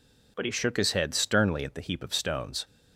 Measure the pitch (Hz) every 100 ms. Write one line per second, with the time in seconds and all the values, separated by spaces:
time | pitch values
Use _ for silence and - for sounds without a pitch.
0 | _ _ _ - 123 - 120 - 98 95
1 | 78 - - 107 104 76 69 - - 90
2 | - - 90 73 53 - - _ _